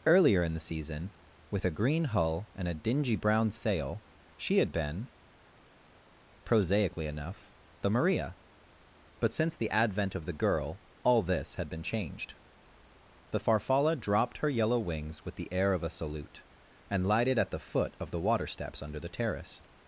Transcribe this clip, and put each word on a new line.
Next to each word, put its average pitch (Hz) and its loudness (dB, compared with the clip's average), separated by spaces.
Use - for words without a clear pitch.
Earlier 147 6
in 82 0
the 82 -4
season, 78 -4
with 98 -2
a 92 2
green 139 0
hull 92 0
and 90 -2
a 87 -2
dingy 120 0
brown 107 2
sail, 90 -2
she - 0
had 117 2
been, 80 -2
prosaically 98 2
enough, 76 -8
the 101 2
Maria. 117 0
But 113 2
since 160 0
the 110 -2
advent 104 0
of 85 -4
the 80 -4
girl 76 0
all 123 6
this 82 -2
had 82 -4
been 82 -6
changed. - -6
The 110 0
Farfalla 139 2
dropped 107 0
her 151 0
yellow 117 2
wings 78 -4
with 87 -8
the - -6
air 95 2
of 85 0
a 82 -2
salute, 76 -6
and 95 0
lighted 120 2
at 104 0
the 82 -6
foot - -2
of 85 -8
the 85 -2
water 95 0
steps - -8
under 76 -8
the 87 -8
terrace. 87 -6